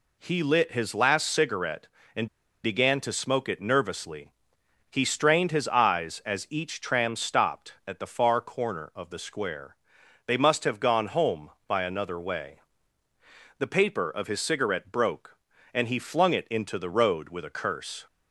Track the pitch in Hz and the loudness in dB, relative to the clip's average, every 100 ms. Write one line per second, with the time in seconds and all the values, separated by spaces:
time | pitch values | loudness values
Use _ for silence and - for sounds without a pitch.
0 | _ _ - 175 147 160 165 123 107 104 | _ _ -4 -2 4 4 4 0 -2 4
1 | 127 151 - - 151 98 85 80 - _ | 4 4 2 2 2 0 -4 -6 -14 _
2 | _ - 113 _ _ _ 113 107 131 139 | _ -6 -6 _ _ _ -2 2 2 2
3 | 127 - - 131 131 95 101 135 101 87 | -2 -6 -2 -2 -2 -6 2 0 0 -8
4 | 82 76 71 _ _ _ _ _ _ 135 | -10 -12 -14 _ _ _ _ _ _ -2
5 | 127 - 151 165 180 156 113 120 110 87 | -2 2 4 4 2 -2 2 4 4 2
6 | 82 - 113 101 - 151 160 - - 127 | -4 -10 -6 -6 -4 -6 -6 -10 -2 0
7 | 117 113 - 131 98 69 - - - 92 | 0 -2 0 2 2 -2 -16 -16 -14 -10
8 | 92 - 120 117 - - 117 87 76 - | -10 2 2 2 -2 -4 -4 -4 -10 -12
9 | 87 87 - - 95 76 69 _ _ _ | -12 -10 -10 -6 -6 -6 -14 _ _ _
10 | _ _ - 123 147 151 151 110 123 113 | _ _ -4 4 4 4 -2 0 2 2
11 | 104 135 147 82 76 _ _ 98 90 95 | 2 0 0 -2 -10 _ _ -2 -2 -4
12 | 95 87 90 87 69 71 _ _ _ _ | -4 -6 -4 -6 -6 -16 _ _ _ _
13 | _ _ _ - - _ 135 180 202 - | _ _ _ -20 -20 _ -2 2 2 0
14 | 85 98 101 104 - 156 117 90 - 120 | -4 -4 -4 -4 -2 0 0 0 -2 0
15 | 110 76 - _ _ _ _ 123 117 123 | 0 0 -14 _ _ _ _ -4 -2 -2
16 | - 151 185 120 - 113 101 101 90 101 | -2 2 4 2 0 -4 -2 -6 -2 2
17 | 113 80 76 87 76 - 110 73 - - | 4 2 -4 -10 -8 -6 -6 -6 -10 -14
18 | - _ _ | -16 _ _